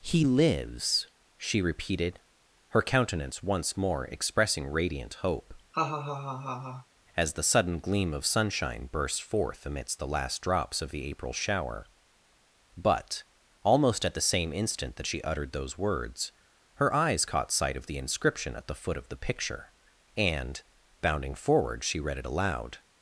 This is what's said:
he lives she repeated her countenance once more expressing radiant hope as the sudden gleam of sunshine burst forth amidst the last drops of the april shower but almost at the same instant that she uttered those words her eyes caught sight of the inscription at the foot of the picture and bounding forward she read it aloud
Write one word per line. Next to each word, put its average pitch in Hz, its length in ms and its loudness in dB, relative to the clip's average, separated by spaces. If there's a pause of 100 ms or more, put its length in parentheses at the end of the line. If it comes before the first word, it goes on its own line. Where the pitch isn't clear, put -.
he 160 220 4
lives 110 840 4 (280)
she - 240 0
repeated 87 600 0 (480)
her 113 120 6
countenance 87 640 0
once 90 340 0
more 87 300 0
expressing - 600 0
radiant 76 480 0
hope - 380 -2 (1600)
as 82 180 0
the 78 80 -4
sudden 87 360 4
gleam 92 340 0
of 71 140 -4
sunshine 67 640 0
burst 71 320 -2
forth 85 420 -2
amidst 71 340 -6
the - 80 -4
last 69 360 -2
drops 90 400 0
of 67 80 -6
the 71 140 -6
april 69 280 -6
shower 67 540 -2 (920)
but - 460 2 (400)
almost 123 420 6
at 90 100 0
the 76 60 -4
same 82 320 2
instant 95 440 -2
that 73 100 -6
she - 160 -4
uttered 76 300 -2
those 69 260 -6
words 73 540 -2 (420)
her - 180 2
eyes 147 320 2
caught - 280 0
sight 69 240 0
of 67 100 -8
the 71 120 -6
inscription 113 580 -2
at - 100 -12
the - 80 -6
foot - 220 -4
of - 120 -10
the - 80 -8
picture - 560 -6 (440)
and 73 460 0 (380)
bounding 71 340 0
forward 73 500 2
she - 160 -2
read 69 180 -4
it - 80 -8
aloud 69 520 -2 (240)